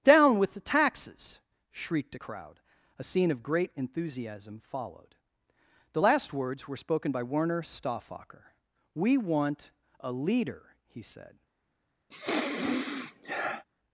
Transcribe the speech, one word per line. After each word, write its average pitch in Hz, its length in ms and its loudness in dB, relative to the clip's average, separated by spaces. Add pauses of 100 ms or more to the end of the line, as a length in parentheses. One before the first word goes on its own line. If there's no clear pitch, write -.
"Down 277 360 10
with 196 140 2
the 202 60 -14
taxes!" - 800 -2 (280)
shrieked - 460 -4
a 131 40 -12
crowd. 87 440 -12 (380)
A 165 60 -8
scene 180 300 2
of 120 100 -2
great 165 340 -2
enthusiasm 120 840 -8
followed. 104 560 -12 (760)
The 156 100 2
last 240 340 4
words 135 340 -4
were 139 80 -8
spoken 156 360 -2
by 127 100 -2
Werner 160 400 0
Stauffacher. - 920 -10 (400)
"We 233 240 4
want 151 520 0 (300)
a 127 120 -6
leader," 143 640 -2 (100)
he - 160 -16
said. - 360 -18 (2500)